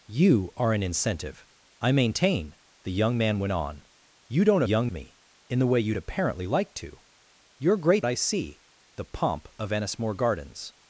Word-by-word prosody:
"You 115 - +4
are 115 -2 +2
an 105 - 0
incentive, 85 -5 -2 0.3
I 125 - +2
maintain," 125 - +2 0.3
the 95 - -6
young 110 +5 +1
man 110 -2 +2
went 100 0 -2
on. 75 -5 -5 0.4
"You 160 - +2
don't 205 -4 +5
young 115 +1 +1
me - - -13 0.3
in 125 - 0
the 130 - +4
way 125 -1 +4
you'd 110 -2 -1
apparently 90 -1 -3
like - - -1
to. - - -11 0.6
Your 185 +9 +4
great 180 +3 +3
I 120 - +1
see, 120 - -1 0.4
the - - -8
pomp - - -4
of 105 -1 -6
Ennismore 105 +1 -2
Gardens!" 95 - -3
110 Hz, 170 wpm, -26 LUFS, 100-125 Hz, 0.6 s, don't